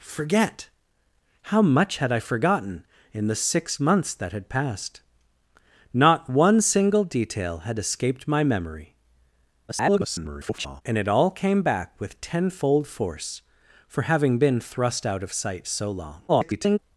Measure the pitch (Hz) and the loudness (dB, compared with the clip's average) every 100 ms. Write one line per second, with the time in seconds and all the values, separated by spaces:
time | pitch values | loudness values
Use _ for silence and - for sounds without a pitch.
0 | - - 151 208 214 - - _ _ _ | -12 -8 2 2 2 -2 -20 _ _ _
1 | _ _ _ _ - 214 196 135 196 - | _ _ _ _ 0 4 6 4 2 -2
2 | 127 120 - 120 156 196 98 85 _ _ | -2 -2 -2 0 2 0 -2 -10 _ _
3 | _ 107 104 110 - 170 - - 143 196 | _ -4 -2 0 0 -2 -2 -2 2 2
4 | - - 92 101 95 131 143 104 - - | 0 -8 -8 -8 -6 -4 -4 -6 -10 -16
5 | _ _ _ _ _ _ _ _ _ 120 | _ _ _ _ _ _ _ _ _ 4
6 | 151 165 - 131 180 220 208 196 202 208 | 4 4 2 4 6 6 4 2 2 2
7 | 190 123 107 110 87 82 95 113 - - | 0 -2 -4 -4 -6 -6 -6 -6 -4 -2
8 | 127 127 - 151 151 104 82 78 78 _ | -2 -2 -2 0 2 0 -2 -10 -16 _
9 | _ _ _ _ _ _ - - 104 101 | _ _ _ _ _ _ -12 -2 2 2
10 | 98 90 78 73 - - - 69 - 113 | 0 -6 -8 -8 -8 -6 -8 -10 -2 0
11 | 101 110 180 - 196 196 160 101 - _ | 2 4 2 0 0 2 2 -2 -4 _
12 | 104 - - 170 185 180 139 143 147 - | -10 -10 -6 -2 -2 -2 2 2 0 -6
13 | 95 73 - - _ _ _ _ _ - | -6 -6 -12 -14 _ _ _ _ _ -4
14 | 135 160 143 120 143 120 - - 123 - | 0 2 2 4 4 2 -4 -4 -2 -2
15 | 113 98 95 - 107 92 - - 104 95 | -4 -4 -6 -6 -6 -8 -8 -6 -6 -6
16 | 78 73 - 143 - 104 208 208 _ | -10 -16 0 0 0 -2 0 0 _